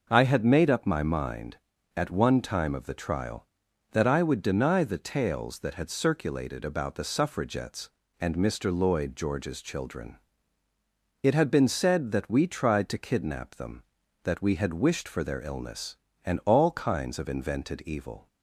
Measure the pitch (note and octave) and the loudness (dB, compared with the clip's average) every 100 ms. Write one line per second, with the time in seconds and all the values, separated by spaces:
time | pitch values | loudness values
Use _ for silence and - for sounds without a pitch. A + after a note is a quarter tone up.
0 | _ A2+ C3 C3+ A#2 D3 E3 B2 - D#2 | _ 4 6 4 6 6 6 2 2 0
1 | D2+ D#2+ C2 A1+ A#1 - _ _ _ - | 2 0 -2 -6 -12 -16 _ _ _ -6
2 | F2 F2+ A#2+ C3 - F#2+ D#2 C2+ C2 - | -4 2 4 4 2 -2 -2 -4 -8 -10
3 | - D2 A#1+ A#1 _ _ _ _ _ A2 | -6 -6 -6 -12 _ _ _ _ _ 2
4 | A2 D3+ E3 A#2+ G2+ F#2+ C#3 F#3+ C3 F2+ | 4 4 2 0 2 2 2 2 0 -4
5 | - D3 A2 C2+ A1+ - D2 - D#2+ - | -6 -2 -2 -2 -6 -8 -8 -8 -8 -2
6 | D#3+ D#3 E2 C2+ B1+ C2 D2+ D2 C#2 - | 0 0 -4 -6 -8 -8 -6 -4 -6 -6
7 | D2 - D3 - C2+ B1 A#1+ - - _ | -6 -2 -2 -2 -6 -8 -10 -14 -16 _
8 | _ _ F2 E2 G#2 - G2+ F2 F#2 E2+ | _ _ -4 2 0 0 -2 0 2 0
9 | C#2 B1+ D#2 C#2 C2+ C2 - C#2+ B1+ B1 | -2 -6 -6 -6 -8 -12 -10 -10 -8 -10
10 | A1+ - _ _ _ _ _ _ _ _ | -14 -16 _ _ _ _ _ _ _ _
11 | _ _ - D3 D3 D3 B2+ - F#3 F3+ | _ _ 2 4 4 6 4 4 2 2
12 | A#2+ G2+ - A#2+ F3+ - B2 G#2 G2 - | 2 -2 2 2 2 2 2 4 2 -6
13 | - A2+ D#2 C2+ B1 - A#1 A#1 _ _ | -2 -2 -2 -6 -10 -12 -12 -12 _ _
14 | _ _ - E2+ G2+ F2 G2 D#2+ C#3+ E3+ | _ _ -4 0 0 2 0 2 0 0
15 | - - D2 C2+ D2 C2+ B1 A1+ - - | -4 -4 -4 -4 -6 -8 -8 -10 -12 -14
16 | _ _ - F2 - B2 E3 - - E2+ | _ _ -4 -2 4 4 4 0 -4 -2
17 | B1+ - D2 C2+ C2+ C#2+ - C#2+ - D2+ | -4 -6 -6 -4 -4 -6 -6 -10 -8 -8
18 | B1 A1 _ _ | -8 -16 _ _